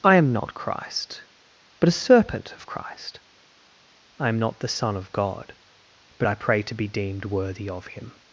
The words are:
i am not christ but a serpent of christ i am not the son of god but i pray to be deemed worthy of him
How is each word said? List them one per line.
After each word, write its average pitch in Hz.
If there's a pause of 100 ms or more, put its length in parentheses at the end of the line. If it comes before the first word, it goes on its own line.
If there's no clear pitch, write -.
i 190
am 147
not -
christ - (540)
but 165
a 175
serpent -
of -
christ - (960)
i 131
am 113
not 113
the 123
son 110
of 95
god 98 (640)
but 113
i 104
pray 107
to 113
be 110
deemed 98
worthy 98
of 90
him - (200)